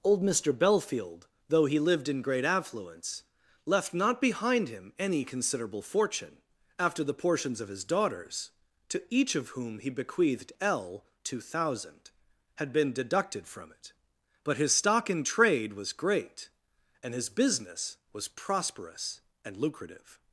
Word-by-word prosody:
Old 200 -1 +5
Mister 180 -6 +4
Belfield, 130 - +2 0.2
though 160 0 +6
he 145 +2 +2
lived 155 -2 +2
in 135 -3 -2
great 130 -1 0
affluence, 110 - -2 0.5
left 195 -3 +2
not 210 +8 +2
behind 240 -3 +3
him 100 -5 -14
any 180 -7 0
considerable 120 -5 -2
fortune, - - -1 0.4
after 175 -3 +1
the 145 -1 -2
portions 150 -9 0
of 115 - -7
his 95 -1 -8
daughters, 210 - -1 0.4
to 370 - -3
each 265 -3 +3
of 145 -5 -2
whom 120 -4 -8
he 135 +6 -5
bequeathed 325 - -1
L - - -2 0.2
two - - -4
thousand, - - -4 0.5
had 150 -4 -5
been 150 -3 +3
deducted 130 -1 -1
from - - -15
it. - - -18 0.5
But - - +1
his 150 0 +4
stock 215 +2 +5
in 165 -7 0
trade 120 - +5
was 100 -2 -5
great, - - -2 0.6
and 125 -1 -7
his 125 0 -2
business 275 - 0 0.2
was - - -5
prosperous - - -4 0.2
and - - -12
lucrative. - - -6
150 Hz, 150 wpm, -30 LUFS, 125-200 Hz, 0.6 s, though